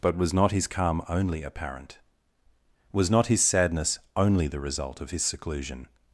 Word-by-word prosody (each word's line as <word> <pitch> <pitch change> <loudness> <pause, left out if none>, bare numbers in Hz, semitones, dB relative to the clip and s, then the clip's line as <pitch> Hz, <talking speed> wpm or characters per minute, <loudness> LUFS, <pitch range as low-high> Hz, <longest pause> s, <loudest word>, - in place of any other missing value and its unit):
But 90 -1 +1
was 90 0 0
not 100 +2 +4
his 95 -3 0
calm 85 -3 -1
only 85 -2 -2
apparent? 70 -1 -11 0.9
Was 95 -3 +1
not 115 +1 +4
his 115 -3 +3
sadness 85 -4 +3 0.2
only 95 -4 +3
the 75 - -8
result 70 -2 -6
of - - -11
his - - -2
seclusion? 65 -5 -5
85 Hz, 165 wpm, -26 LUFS, 70-95 Hz, 0.9 s, not